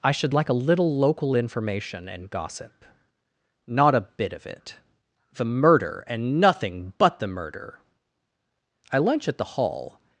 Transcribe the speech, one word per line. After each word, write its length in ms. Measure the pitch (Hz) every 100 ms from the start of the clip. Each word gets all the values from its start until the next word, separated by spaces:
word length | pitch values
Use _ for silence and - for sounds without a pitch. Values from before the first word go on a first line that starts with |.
I 80 | 139
should 220 | 143 147
like 160 | 143 156
a 40 |
little 440 | 123 135 175 175 139
local 380 | 139 156 139
information 720 | 123 120 120 110 101 - 90 90
and 220 | 92 92
gossip. 560 | 95 80 - - _ - _ _ _ _ _ _ _ -
Not 280 | 120 147
a 120 | 131 98
bit 260 | - -
of 140 | 78 -
it. 280 | - - - _ _ _ _ _
The 120 | -
murder, 580 | 117 123 151 151 87 - -
and 320 | 117 120 147
nothing 540 | 196 165 101 90 90 -
but 220 | 180 -
the 80 | 101
murder! 520 | 92 80 - - - _ _ _ _ _ _ _ _ _ _ _
I 60 | 139
lunch 300 | 185 302 -
at 100 | -
the 180 | 104
Hall. 460 | - 117 65 64 _ _ _